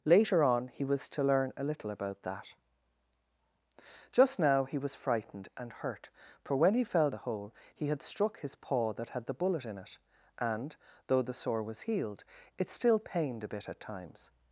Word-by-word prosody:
Later 175 Hz, 0 st, +7 dB
on 125 Hz, -2 st, +4 dB
he 135 Hz, -, -6 dB
was 140 Hz, 0 st, 0 dB
to 145 Hz, -, -1 dB
learn 135 Hz, -1 st, +3 dB
a -, -, -6 dB
little 145 Hz, -7 st, -3 dB
about 100 Hz, -1 st, -6 dB
that. -, -, -8 dB, 1.6 s
Just 260 Hz, -2 st, +6 dB
now 135 Hz, -4 st, +5 dB
he 135 Hz, +3 st, -4 dB
was 140 Hz, 0 st, -3 dB
frightened 110 Hz, -6 st, -3 dB
and 120 Hz, -2 st, -9 dB
hurt, -, -, -7 dB, 0.3 s
for 140 Hz, -, -1 dB
when 170 Hz, +8 st, +6 dB
he 250 Hz, +2 st, +3 dB
fell 165 Hz, -9 st, +3 dB
the 110 Hz, -, -7 dB
hole 105 Hz, 0 st, -6 dB, 0.2 s
he 150 Hz, -, -3 dB
had 150 Hz, -1 st, -1 dB
struck 210 Hz, +1 st, 0 dB
his 145 Hz, -3 st, -7 dB
paw 115 Hz, -5 st, 0 dB
that 115 Hz, +2 st, -7 dB
had 125 Hz, -2 st, -6 dB
the 135 Hz, -, -3 dB
bullet 170 Hz, -2 st, 0 dB
in 105 Hz, -3 st, -7 dB
it, 95 Hz, -, -14 dB, 0.4 s
and, 120 Hz, +5 st, -2 dB, 0.3 s
though 130 Hz, 0 st, +5 dB
the 125 Hz, 0 st, -6 dB
sore 115 Hz, -2 st, -1 dB
was 110 Hz, +1 st, -6 dB
healed, 190 Hz, -, -3 dB, 0.3 s
it -, -, -1 dB
still 230 Hz, -3 st, +5 dB
pained 145 Hz, -, -3 dB
a -, -, -5 dB
bit 105 Hz, -1 st, -8 dB
at -, -, -9 dB
times. 90 Hz, -6 st, -10 dB
135 Hz, 195 wpm, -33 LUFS, 110-155 Hz, 1.6 s, Later